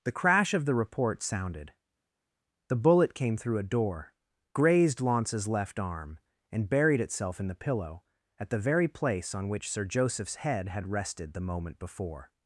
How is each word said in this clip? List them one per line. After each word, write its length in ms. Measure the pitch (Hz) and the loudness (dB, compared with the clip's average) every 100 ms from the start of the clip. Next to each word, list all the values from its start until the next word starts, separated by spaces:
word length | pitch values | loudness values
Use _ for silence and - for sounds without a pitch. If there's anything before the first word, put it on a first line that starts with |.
The 80 | - | -4
crash 440 | - 180 190 196 | 0 4 4 4
of 100 | 190 | 0
the 80 | 147 | 2
report 480 | 120 110 - 117 - | 0 0 0 -2 -2
sounded. 520 | - 101 92 76 73 _ _ _ _ _ _ _ _ _ _ | -4 -4 -4 -8 -14 _ _ _ _ _ _ _ _ _ _
The 80 | 123 | 4
bullet 380 | 139 175 165 | 6 8 6
came 220 | - 123 110 | 2 -2 0
through 220 | 120 110 | -2 -2
a 60 | |
door, 480 | 98 120 107 82 - _ _ _ _ | 0 0 0 -4 -12 _ _ _ _
grazed 480 | - 156 175 170 127 | 2 6 6 4 2
Launce's 480 | 127 120 113 110 101 | 2 2 0 -2 -2
left 280 | 107 98 - | -2 -2 -4
arm, 440 | 92 82 76 78 _ _ _ | -6 -6 -10 -14 _ _ _
and 160 | 110 104 | -4 0
buried 320 | 135 156 135 | 4 4 4
itself 400 | - - 95 - | 0 -4 -6 -4
in 80 | 98 | -6
the 60 | |
pillow, 500 | 90 - 117 80 82 _ _ _ _ | -4 -4 -4 -4 -12 _ _ _ _
at 120 | 107 | -6
the 80 | 113 | -2
very 280 | 113 165 165 | 2 2 2
place 480 | - 143 92 - | 0 -2 -2 -4
on 140 | 101 101 | -6 -4
which 200 | 104 - | -4 -4
Sir 160 | 107 | -4
Joseph's 520 | 95 127 127 - 98 - | -2 0 0 -2 -8 -6
head 320 | 156 110 95 | -4 -2 -4
had 220 | 101 95 | -6 -4
rested 420 | 101 95 - 78 | -4 -4 -8 -10
the 80 | 90 | -6
moment 400 | 90 87 85 - | -4 -4 -6 -10
before. 500 | 90 - 90 73 - _ | -14 -8 -8 -8 -16 _